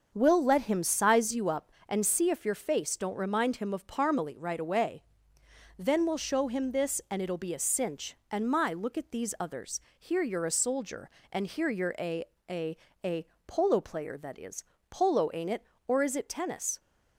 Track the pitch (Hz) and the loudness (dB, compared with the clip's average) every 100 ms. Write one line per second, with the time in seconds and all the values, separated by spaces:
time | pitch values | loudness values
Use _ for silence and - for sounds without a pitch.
0 | _ 202 277 349 254 277 214 190 170 - | _ 4 6 6 6 4 4 0 0 4
1 | 208 233 220 233 185 156 _ _ - 214 | 6 6 4 -2 -2 -2 _ _ -2 0
2 | 208 - 339 330 214 202 - 285 147 - | 2 2 2 2 -2 -4 0 0 0 -4
3 | 190 190 190 208 247 240 208 190 - - | -4 -4 -2 2 0 0 -4 -4 -6 0
4 | 285 254 151 120 170 165 160 202 202 - | 0 0 -2 -6 -6 -4 0 0 0 -4
5 | _ _ _ _ _ - - - 185 320 | _ _ _ _ _ -20 -20 -6 2 4
6 | 330 311 - 269 269 254 262 262 277 - | 4 0 0 0 2 0 0 0 0 -2
7 | _ 196 185 175 185 165 - - 240 143 | _ -4 -2 -2 -4 -2 0 0 0 -4
8 | - - _ 208 226 302 285 165 226 311 | -12 -14 _ -2 0 2 0 -2 -4 -6
9 | - 233 233 - 175 131 - - _ _ | -6 -4 -4 -4 -8 -8 -8 -12 _ _
10 | - 349 294 180 165 - 247 269 220 - | -2 -2 0 0 0 0 0 -2 -6 -12
11 | - - _ 190 196 - 320 196 180 - | -14 -20 _ -4 -4 -2 -2 0 -2 -2
12 | 170 165 - _ - 180 160 165 _ _ | -4 -4 -6 _ -8 -6 -4 -6 _ _
13 | 185 165 - _ - - 392 220 - 160 | -4 -4 -6 _ -6 0 4 2 0 -8
14 | 151 143 147 - 95 - _ _ _ - | -8 -10 -12 -12 -14 -14 _ _ _ 0
15 | 381 262 156 165 170 226 _ _ - 254 | 2 4 2 -2 -4 -4 _ _ -2 2
16 | 277 262 - - 359 - - - _ _ | 2 -2 -6 -6 -6 -4 -6 -6 _ _
17 | _ | _